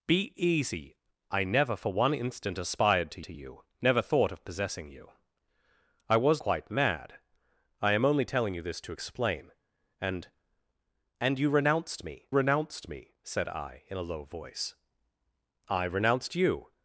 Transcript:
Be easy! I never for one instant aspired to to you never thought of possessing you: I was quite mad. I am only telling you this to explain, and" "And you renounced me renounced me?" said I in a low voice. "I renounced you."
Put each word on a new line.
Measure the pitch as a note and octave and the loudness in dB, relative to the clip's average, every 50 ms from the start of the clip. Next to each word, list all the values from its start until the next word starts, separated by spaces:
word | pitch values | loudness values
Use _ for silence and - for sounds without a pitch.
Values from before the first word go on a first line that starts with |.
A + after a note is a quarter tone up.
| _ | _
Be | - E3 F#3 G3 - _ | 4 4 4 4 -2 _
easy! | - E3+ F3 E3+ D#3 B2+ - - E2 C#2 C2+ - _ _ _ _ _ _ _ | 0 0 2 2 2 0 -2 -4 -8 -8 -12 -20 _ _ _ _ _ _ _
I | G2 G2 G2 | -2 0 0
never | F#2 G#2 C3+ D3 B2 G#2+ | 2 2 2 2 2 -2
for | - - G#2+ F#2 | -4 -4 -2 0
one | G2 A#2+ C3+ D3+ | 2 2 2 0
instant | C3+ A#2+ - - - - G2+ F2+ | -2 -4 -6 -6 -6 -6 -6 -4
aspired | F#2 F2 - - - A2+ G#2 G2 F2+ E2+ D2+ | -4 -6 -6 0 2 4 4 4 4 2 -2
to | - - E2 | -8 -14 -12
to | - | -12
you | D#2+ D2 C2+ C2 B1+ - _ _ _ _ | -14 -14 -14 -14 -16 -18 _ _ _ _
never | - B2+ B2+ A#2+ | 2 4 4 4
thought | G#2+ - D3+ C#3 A2 F2 | 2 2 4 4 4 2
of | F2+ - _ | 0 -8 _
possessing | - E2+ F2+ G2 F#2 - - D#2 D2 | -10 -4 -4 -4 -4 -4 -10 -12 -12
you: | C#2 - - - _ _ _ _ _ _ _ _ _ _ _ _ _ _ _ _ _ _ _ - | -16 -18 -20 -20 _ _ _ _ _ _ _ _ _ _ _ _ _ _ _ _ _ _ _ 2
I | A2 | 2
was | A2+ B2 D3 D#3+ C#3+ | 4 6 4 2 2
quite | - G#2+ F2+ D#2 - - | 2 0 0 0 -2 -4
mad. | G#2 B2+ C#3+ A2+ E2+ D2+ B1+ - - - _ _ _ _ _ _ _ _ _ _ _ _ | -2 0 0 0 0 -2 -8 -16 -20 -20 _ _ _ _ _ _ _ _ _ _ _ _
I | - G#2 G#2 | 2 2 4
am | G#2+ B2 | 4 4
only | C#3 D3 C#3+ B2 | 4 4 2 0
telling | - - B2+ A#2 G#2 F#2 | 0 0 -2 0 0 -4
you | E2+ | -4
this | D#2+ F2 D#2+ - | -4 -6 -6 -6
to | - - | -8 -10
explain, | E2 - - - - - B2 G#2+ F2 D2 - - _ _ _ _ _ _ _ _ _ _ | -10 -10 -10 -12 -4 -2 0 0 0 -2 -6 -18 _ _ _ _ _ _ _ _ _ _
and" | G#2 F#2+ F#2+ F2 E2+ - _ _ _ _ _ _ _ _ _ _ _ _ _ _ _ _ _ _ | -4 -4 -4 -4 -8 -12 _ _ _ _ _ _ _ _ _ _ _ _ _ _ _ _ _ _
"And | A#2 C3 C#3 C3 | 0 0 2 2
you | C#3+ D3 | 2 4
renounced | C#3+ D3 C#3+ D3 D#3 E3+ F3 - - - - | 4 4 4 4 2 2 -2 -6 -12 -10 -10
me | D#2+ C#2+ - _ _ | -12 -12 -12 _ _
renounced | C3 C#3 C3 C#3 C#3+ D3+ D#3 D#3 - - - - | 2 2 4 4 2 2 0 -4 -10 -14 -10 -10
me?" | D2+ C2 - _ _ _ _ | -10 -12 -12 _ _ _ _
said | - - - F2 | -6 -4 -4 -4
I | F2 E2+ D#2 D2 C#2 B1+ C2 _ | -2 -4 -8 -8 -8 -12 -16 _
in | _ G2 | _ -8
a | F#2 | -6
low | F2 E2+ E2 D#2 D2 | -4 -4 -6 -8 -8
voice. | C#2+ - E2 D2 C2 - - - - - _ _ _ _ _ _ _ _ _ _ _ _ _ _ _ _ _ _ | -10 -12 -12 -12 -12 -10 -8 -10 -10 -10 _ _ _ _ _ _ _ _ _ _ _ _ _ _ _ _ _ _
"I | - G2+ F#2 F2+ | -4 -2 -2 -2
renounced | F2+ F2 G2 G#2+ A#2 A#2+ B2+ - - - | 0 0 2 4 4 2 2 -2 -6 -2
you." | E3+ F#3 D#3+ F2 C#2 - _ _ _ | 2 2 2 2 -2 -6 _ _ _